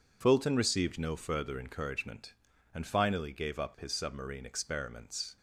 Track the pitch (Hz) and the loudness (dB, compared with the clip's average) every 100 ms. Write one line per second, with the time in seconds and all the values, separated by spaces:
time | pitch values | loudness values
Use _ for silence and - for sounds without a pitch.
0 | _ _ 123 135 - 131 110 98 87 - | _ _ 6 8 6 2 4 4 2 0
1 | 80 78 - 78 71 65 64 - 73 65 | -2 -4 -2 -2 -2 -6 -8 -6 -4 -4
2 | 62 55 - - _ _ _ 85 78 101 | -8 -12 -16 -20 _ _ _ -8 0 4
3 | 104 95 73 69 76 73 69 - 69 - | 4 2 -2 -4 -4 -2 -6 -6 -6 -4
4 | 76 69 65 69 62 - - 76 64 58 | -4 -4 -8 -8 -8 -8 -4 -4 -4 -10
5 | 55 - - - | -12 -10 -10 -10